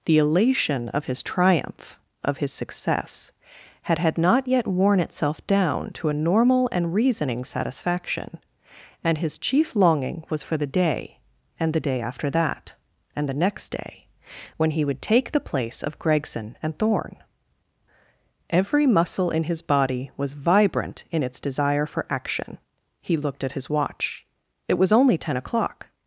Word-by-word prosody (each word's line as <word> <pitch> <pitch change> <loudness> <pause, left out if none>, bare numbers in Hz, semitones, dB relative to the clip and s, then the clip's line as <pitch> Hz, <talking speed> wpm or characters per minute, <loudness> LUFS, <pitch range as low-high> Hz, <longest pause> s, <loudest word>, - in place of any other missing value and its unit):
The 160 -2 +5
elation 155 - +3
of 145 +1 -3
his 130 +1 -3
triumph, 180 -3 0 0.2
of - - -1
his - - -2
success, - - -4 0.5
had 165 - +1
had 165 -1 +1
not 190 +11 +4
yet 250 -2 +2
worn 195 +1 +3
itself 155 -3 -2
down 195 -7 +1
to 160 - -2
a - - 0
normal 230 +12 +3
and 170 -2 -1
reasoning 170 - +1
satisfaction, 175 +8 -4 0.6
and 165 -3 +1
his 160 -2 -1
chief 300 +1 +1
longing 165 -5 +3
was 155 -3 -2
for 160 - -2
the 150 -1 -2
day, 165 0 -1 0.4
and 160 -1 0
the 160 - +2
day 135 -4 -2
after 125 +5 -4
that, 165 +1 -1 0.4
and 145 -1 -2
the - - -2
next 180 +9 -1
day, - - -9 0.5
when 160 0 +2
he 155 0 0
would 140 -2 -3
take 240 +4 +3
the 295 - +3
place 125 - -3
of 145 +1 -5
Gregson 145 -8 -1
and 155 0 -4
Thorne. 215 0 0 1.3
Every 200 - +3
muscle 180 -5 +3
in 160 0 0
his 165 0 -1
body 135 -4 0
was 140 0 -3
vibrant 180 +8 +2
in 160 -3 0
its 125 -1 -5
desire 145 +1 0
for - - -5
action. - - -4 0.4
He 170 - 0
looked 145 -3 -4
at 135 - -2
his 135 -2 -6
watch. 150 -1 -2 0.4
It - - +4
was 190 +2 +3
only 240 -5 +6
ten 150 -5 -3
o'clock. 230 - -3
160 Hz, 160 wpm, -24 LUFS, 145-185 Hz, 1.3 s, only